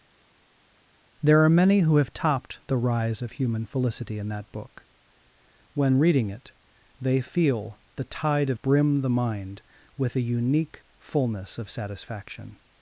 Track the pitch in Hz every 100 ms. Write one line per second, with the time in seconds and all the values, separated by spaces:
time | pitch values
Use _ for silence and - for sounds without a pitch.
0 | _ _ _ _ _ _ _ _ _ _
1 | _ _ 147 156 156 165 190 202 160 147
2 | 139 - 160 135 - - - 131 120 117
3 | 113 110 117 - 127 113 113 135 123 -
4 | 113 107 104 104 104 110 98 - _ _
5 | _ _ _ _ _ _ _ 143 139 131
6 | 165 143 104 101 - _ _ _ _ _
7 | 127 131 - - 160 117 104 - _ -
8 | 131 - 156 147 139 120 131 143 147 143
9 | 131 120 120 104 95 98 _ - _ -
10 | 127 131 120 120 120 151 156 - _ _
11 | - 151 123 104 92 - 107 - 101 101
12 | - 107 - - 101 101 _ _